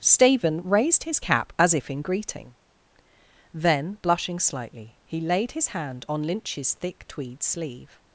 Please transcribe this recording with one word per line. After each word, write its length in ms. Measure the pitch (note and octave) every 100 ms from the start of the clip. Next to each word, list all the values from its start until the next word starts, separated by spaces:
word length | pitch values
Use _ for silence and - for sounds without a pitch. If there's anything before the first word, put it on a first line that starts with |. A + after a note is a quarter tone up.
Stephen 580 | - - B3+ C4 D#3+ D#3
raised 400 | F3+ G3+ D4 -
his 160 | D#4+ D4+
cap 340 | - B2+ - -
as 140 | A#3+
if 180 | D#3 -
in 100 | C#3
greeting. 540 | D3+ F#3+ G#3 - A#2 A#2+ _ _ _ _ _ _ _ _ _
Then, 440 | D#3+ E3+ C#3+ D#3+ G#3
blushing 380 | F3 F3 - F3
slightly, 560 | - C3+ A#2 - A2 _
he 140 | _ E3
laid 320 | E3 F3+ A#3+
his 180 | D#4+ -
hand 360 | F#3 C#3+ B2+ -
on 160 | D3+
Lynch's 520 | D3+ G3+ - - C3+
thick 320 | - F3+ - -
tweed 340 | - B2+ B2+
sleeve. 560 | - - D#3 B2 C3 - _